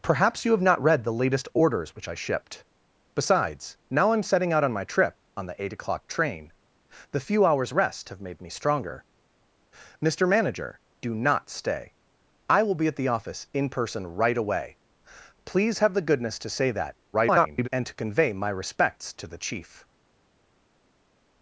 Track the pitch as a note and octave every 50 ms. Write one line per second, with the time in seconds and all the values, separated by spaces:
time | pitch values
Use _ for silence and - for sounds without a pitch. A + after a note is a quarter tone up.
0 | - - D#3 B2 F#3 A#3 - - - A#3 A3+ G3 F3+ F#3 F3 - B2 D#3 D#3+ C3+
1 | G#2+ A#2 A2+ A#2 B2+ C3 C3 C3 - - _ B2+ D#3+ D#3 A#2+ F#2 D#2+ - - -
2 | - F2 E2+ - - - G2 - _ _ - - - _ _ _ _ _ _ _
3 | _ _ _ D3 C3 - G3 E3+ A2+ E2+ D#2 - - - - _ _ _ C3 C#3+
4 | F3+ G#3+ A3+ A3 G3 - G3 F3 F3+ F3 E3 D#3 C#3+ C3 A2+ G2+ F#2+ - - -
5 | F#3 F2 - _ _ _ _ G#2 F#2 F2+ F2 - G2 G2 G#2+ - - - F#2 -
6 | _ - - - D#3+ C#3+ F#2+ D#2+ D2+ D#2 _ _ _ _ _ _ _ _ - -
7 | - _ - C#3 - - G3+ G#3+ G3 E3+ D3+ C3+ B2+ A2 B2+ F3 F#3 A2+ - -
8 | - - G2 F#2 G2+ F#2 F2 _ F#2 E2+ - - - D3 D3 C#3+ G2+ E2 - -
9 | _ _ _ _ _ _ _ _ _ _ _ _ _ _ _ - - - - _
10 | D3+ D#3+ D#3 - F#3 F3+ F#3+ A3+ G3+ C3+ F2+ F#2 D2+ A#1 - _ _ _ _ _
11 | - A#2+ A2+ A2 A#2+ D3 C#3 - - - - - - - F2 D2 - - _ _
12 | _ _ _ _ _ _ _ _ _ - D3+ F#3+ A3+ G#3+ F#3 D3+ D#3+ D#3 D3 -
13 | C3 C3 A#2+ A2 - F2 - - - _ - C#3 C#3 C3 - C3+ A#2 G#2+ - A2
14 | F#2 F2 E2+ F#2 A2+ A#2+ A#2+ A#2+ A2 G2+ F#2+ E2+ C2+ A#1 - _ _ _ _ _
15 | _ - - - - - _ _ _ - - F3+ G#3 A3+ G#3+ - G#3 G#3+ F3+ G3+
16 | E3 D3+ D3+ B2+ A#2+ A2 - - - A2 - - C3+ C3 G#2+ G2 D#2+ C#2 - _
17 | _ _ - G#2+ A2+ B2 C#3 E3 D#3+ D3+ D2 - A#2+ A#2+ - C3 A#2+ - - -
18 | B2 A2 G#2 C#3+ D#3+ B2+ G2+ F#2+ G2+ G#2 G2+ F#2 F#2 - - - F3 - - _
19 | - - - - - E2+ D#2+ E2 - - B2 F#2 - - - - - _ _ _
20 | _ _ _ _ _ _ _ _ _ _ _ _ _ _ _ _ _ _ _ _
21 | _ _ _ _ _ _ _ _